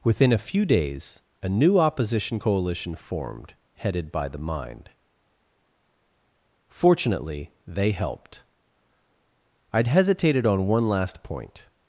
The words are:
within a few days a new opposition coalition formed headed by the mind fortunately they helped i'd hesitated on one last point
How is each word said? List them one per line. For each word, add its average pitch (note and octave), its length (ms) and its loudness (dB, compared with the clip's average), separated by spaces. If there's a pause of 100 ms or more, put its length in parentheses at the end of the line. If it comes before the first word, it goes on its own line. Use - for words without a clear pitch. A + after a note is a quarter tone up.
within B2 300 4
a G#2+ 60 2
few G3+ 260 -2
days D2+ 560 -2 (220)
a F#2 60 -4
new C#3+ 280 4
opposition A#2 640 0
coalition F2+ 580 -2
formed A#1+ 600 -10 (200)
headed F2 380 -4
by D2 160 -4
the C#2+ 100 -10
mind C#2 520 -8 (1800)
fortunately D#2+ 840 0 (140)
they G2 240 0
helped E2 540 -6 (1300)
i'd A#2 140 2
hesitated D#3 580 2
on F#2+ 220 2
one A2+ 200 2
last F#2+ 360 -2
point - 460 -14 (180)